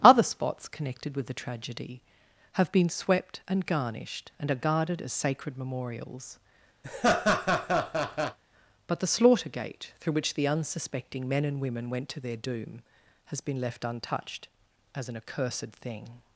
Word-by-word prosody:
Other 245 0 +14
spots - - -2
connected 140 -1 -6
with 140 -2 -3
the 130 - -5
tragedy 125 +1 -7 0.5
have 185 -4 +3
been 180 -3 +6
swept 185 +2 +1
and 190 0 0
garnished, 125 -10 -2
and 145 - -3
are 140 -3 +2
guarded 160 +3 +2
as 130 - -5
sacred 135 -1 -1
memorials. 125 -1 -7 2.5
But 175 - -1
the 185 - +1
slaughter 245 +4 +7
gate - - -8
through 160 - -1
which 155 -1 +2
the 145 -1 +2
unsuspecting 140 -4 -2
men 140 +2 +2
and 140 -1 -1
women 120 -3 -3
went 125 +2 -3
to 150 - -6
their 120 -3 -5
doom 115 -1 -6 0.4
has 145 - -5
been 140 -3 -4
left 120 -1 -4
untouched 120 -1 -5 0.5
as 130 -3 -6
an 120 - -7
accursed 115 0 -4
thing. 120 +1 -11
135 Hz, 145 wpm, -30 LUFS, 120-155 Hz, 2.5 s, Other